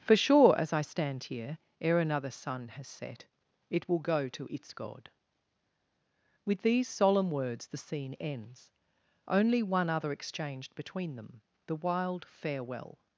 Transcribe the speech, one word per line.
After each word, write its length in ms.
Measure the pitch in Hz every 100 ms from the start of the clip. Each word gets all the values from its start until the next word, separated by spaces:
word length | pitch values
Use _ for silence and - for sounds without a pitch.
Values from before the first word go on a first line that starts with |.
For 140 | -
sure 400 | 214 - 294 240 -
as 160 | 156
I 80 | 156
stand 440 | 151 - 143 131
here, 340 | - 123 117 160 _ _
ere 200 | 160 170
another 320 | 160 147 135
sun 380 | - - 127 117
has 180 | - -
set 380 | - 120 120 - _ _ _ _
it 180 | 170 -
will 120 | 170
go 280 | 156 156 131
to 220 | - 139
its 240 | - -
God." 380 | - 110 117 - _ _ _ _ _ _ _ _ _ _ _ _ _
With 180 | - 202
these 260 | 226 247 247
solemn 420 | - 196 196 190
words 380 | 143 127 117 -
the 100 | 151
scene 380 | - 151 135
ends, 560 | 139 160 131 107 127 - _ _ _ _ _ -
only 340 | 190 226 240
one 300 | 202 185 170
other 200 | 160 151
exchanged 600 | 143 - - 151 131 131
between 420 | - - 190 175
them 260 | 127 110 117 _ _ -
the 80 |
wild 500 | 160 175 180 185 180
"Farewell!" 760 | - - 160 139 123 120 - - _